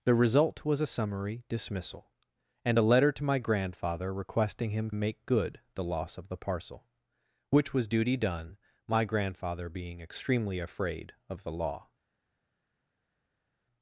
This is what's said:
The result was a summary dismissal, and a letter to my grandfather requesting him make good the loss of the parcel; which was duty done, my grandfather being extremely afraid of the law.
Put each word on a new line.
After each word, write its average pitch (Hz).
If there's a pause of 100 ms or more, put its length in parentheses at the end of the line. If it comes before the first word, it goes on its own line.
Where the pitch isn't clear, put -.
The 123
result 120
was 147
a 151
summary 104
dismissal, - (540)
and 117
a 110
letter 127
to 147
my 139
grandfather 95
requesting 107
him 110
make 104
good 104 (140)
the 92
loss 85
of 90
the -
parcel; - (640)
which 143
was 120
duty 113
done, 87 (320)
my 110
grandfather 92
being 87
extremely 98
afraid 85 (140)
of 92
the 82
law. 80 (1900)